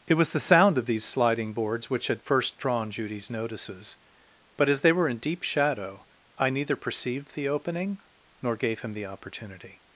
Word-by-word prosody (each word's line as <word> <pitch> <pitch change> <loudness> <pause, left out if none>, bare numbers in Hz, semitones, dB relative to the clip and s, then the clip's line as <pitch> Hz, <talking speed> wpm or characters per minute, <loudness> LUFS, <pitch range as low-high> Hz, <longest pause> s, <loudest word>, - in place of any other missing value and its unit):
It 165 - +5
was 165 0 +4
the - - 0
sound 185 0 +8
of 125 - 0
these 110 -3 -1
sliding 115 -3 +1
boards 115 +1 -3
which 125 -3 -1
had - - -2
first 130 -3 +1
drawn 120 -5 -2
Judy's 105 -1 -6
notices: 110 -3 -5 0.6
but 145 -1 +3
as 140 -1 +3
they 165 - +7
were 170 0 +2
in 120 -5 -3
deep 155 +9 -4
shadow, 105 -10 -1 0.3
I 135 - +2
neither 140 +2 -1
perceived 135 +2 -3
the 145 -2 -3
opening, 175 +7 -3 0.4
nor 120 -3 -2
gave 115 0 -2
him 110 -3 -7
the 105 -1 -7
opportunity. 95 -1 -13
120 Hz, 185 wpm, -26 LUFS, 110-145 Hz, 0.6 s, sound